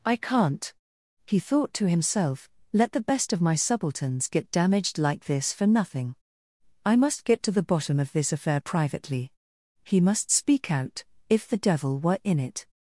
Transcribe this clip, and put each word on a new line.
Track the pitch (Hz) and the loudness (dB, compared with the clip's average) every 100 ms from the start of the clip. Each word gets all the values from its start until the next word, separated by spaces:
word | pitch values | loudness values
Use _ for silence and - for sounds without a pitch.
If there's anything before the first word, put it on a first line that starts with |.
"I | - | -2
can't" | 240 - 247 165 143 - _ _ _ _ _ | -2 0 2 2 0 -8 _ _ _ _ _
he | - 196 | -2 -2
thought | - 285 277 | 2 0 0
to | - 202 | -2 0
himself | 170 160 214 156 135 - _ _ | 2 0 0 -2 -2 -10 _ _
"let | 208 233 | 2 2
the | 285 | 0
best | 220 269 - | -2 -2 0
of | 185 | 0
my | 165 | 2
subalterns | 160 - 240 160 - 135 127 - | 2 0 -2 -2 -4 -4 -4 -2
get | 165 - | -4 -2
damaged | 175 180 202 180 - | 0 2 2 0 -2
like | 151 147 | -2 -2
this | - 139 - | -2 -2 -2
for | - 202 | 0 2
nothing. | 226 185 131 123 - _ _ _ _ _ _ 202 | 2 0 -6 -8 -10 _ _ _ _ _ _ 2
I | 240 | 4
must | 285 - | 2 0
get | - 233 | 0 0
to | - | 2
the | 196 | -2
bottom | 170 170 - 143 | 0 -2 0 -2
of | 139 | 0
this | 156 143 | -2 -2
affair | 151 160 143 | -2 -2 -2
privately. | - 175 147 - - 127 131 _ _ _ _ _ | -2 -2 -2 -4 -6 -8 -8 _ _ _ _ _
He | - 190 | 0 4
must | 180 214 - | 4 2 -2
speak | - - 285 - | -2 2 0 0
out, | 143 131 - - - _ | -4 -4 -10 -18 -20 _
if | 220 - | -2 0
the | 208 | -2
devil | 202 156 135 135 | 0 0 0 -2
were | 165 190 | 0 -2
in | 208 160 | 0 0
it. | 127 - - _ | -2 -8 -18 _